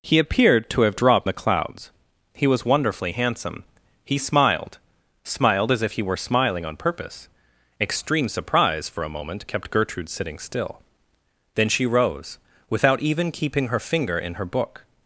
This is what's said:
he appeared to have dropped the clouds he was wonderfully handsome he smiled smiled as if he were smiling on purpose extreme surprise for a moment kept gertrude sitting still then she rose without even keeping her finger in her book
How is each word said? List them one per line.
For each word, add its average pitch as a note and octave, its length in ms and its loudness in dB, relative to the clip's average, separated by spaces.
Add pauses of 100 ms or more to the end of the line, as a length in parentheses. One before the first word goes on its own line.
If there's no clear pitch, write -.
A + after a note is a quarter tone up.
he - 140 2
appeared D#3 540 4
to - 100 2
have G#2+ 140 4
dropped A#2 340 4
the G2 60 0
clouds - 580 -2 (420)
he - 140 -2
was C3 180 2
wonderfully A#2+ 460 0
handsome A2+ 540 -6 (400)
he C#3 120 -2
smiled C3 600 2 (460)
smiled A2 480 2
as A2+ 100 2
if G#2+ 100 -2
he A2 120 -4
were F#2 120 0
smiling A#2+ 480 0
on D#2 120 -6
purpose - 520 -6 (520)
extreme C3+ 480 -2
surprise G2+ 600 -2
for - 140 -8
a D#2 80 -6
moment D2+ 380 -8
kept - 240 -8
gertrude G#2+ 360 -2
sitting E2 300 -8
still - 440 -8 (760)
then A2 120 2
she C3 160 0
rose A#2 540 0 (320)
without C3+ 300 4
even D3+ 320 -2
keeping C#3 360 -2
her A2+ 120 -2
finger F#2+ 400 -2
in F2 140 -6
her F#2+ 120 -4
book - 400 -6 (200)